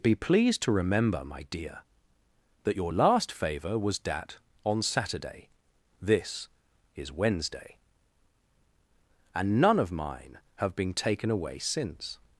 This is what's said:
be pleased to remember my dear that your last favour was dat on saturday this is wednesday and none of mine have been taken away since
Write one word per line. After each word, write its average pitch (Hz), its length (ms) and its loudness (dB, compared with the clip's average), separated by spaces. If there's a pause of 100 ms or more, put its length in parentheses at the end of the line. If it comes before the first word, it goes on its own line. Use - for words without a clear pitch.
be 113 140 6
pleased 220 480 4
to 123 80 2
remember 98 520 2
my 71 280 -12
dear 80 280 -8 (840)
that 101 140 0
your 87 180 -2
last 165 420 4
favour 85 460 -2
was 101 200 -2
dat - 380 -6 (280)
on 107 180 0
saturday - 680 -4 (540)
this 95 460 0 (460)
is 69 180 -10
wednesday 85 640 -2 (1600)
and 101 260 2
none 208 180 6
of 98 120 2
mine 67 480 -8 (180)
have 98 200 -2
been 92 160 0
taken 107 380 -2
away 78 280 -2
since - 600 -6 (220)